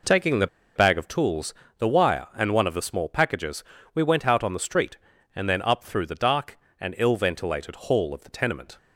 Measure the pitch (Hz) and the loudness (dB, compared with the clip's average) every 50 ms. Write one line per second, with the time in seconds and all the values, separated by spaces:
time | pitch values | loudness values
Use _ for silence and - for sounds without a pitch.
0 | - - 190 185 - 170 139 107 98 - _ _ _ _ _ - 101 95 87 85 | 2 2 2 2 2 0 2 2 0 0 _ _ _ _ _ 4 4 4 4 2
1 | - - - 175 156 104 82 78 76 - - - - _ _ _ 113 110 131 180 | -4 -4 -2 0 0 0 0 -2 -6 -8 -12 -14 -20 _ _ _ -2 2 4 4
2 | 180 131 85 65 65 - - - 110 104 104 110 104 90 80 87 - - - 95 | 4 4 2 -2 -6 -12 -4 -2 -2 2 2 2 2 2 -2 -4 -6 -4 -4 -4
3 | 82 - - - 160 - - 82 80 76 73 - - - - - - _ _ 160 | -4 -2 0 0 0 0 0 -6 -6 -8 -8 -10 -14 -18 -20 -20 -20 _ _ -2
4 | 160 147 160 160 - 131 120 117 - 101 92 92 - - - 185 - - - _ | 2 2 2 2 4 2 2 2 2 -2 -4 -4 -6 -2 -2 -2 -2 -2 -8 _
5 | _ _ _ _ _ _ _ 92 98 98 92 92 - 117 120 - - - - 107 | _ _ _ _ _ _ _ -6 -2 0 0 0 2 0 0 -2 -2 -4 -4 -4
6 | 87 78 82 - - 123 139 147 - - - _ _ _ _ _ - 92 92 - | -4 -4 -4 -2 0 0 0 0 -4 -8 -20 _ _ _ _ _ -10 -10 -2 0
7 | 117 120 120 101 98 90 85 - - 85 78 73 - - - - - - 135 113 | 2 2 2 2 0 0 0 -2 -4 -4 -4 -4 -4 -10 -14 -14 -2 0 2 2
8 | 87 73 71 - - - - - 131 120 85 65 65 - - _ _ _ _ | 2 -2 -6 -10 -12 -18 -6 -4 -2 -2 -2 -6 -8 -18 -20 _ _ _ _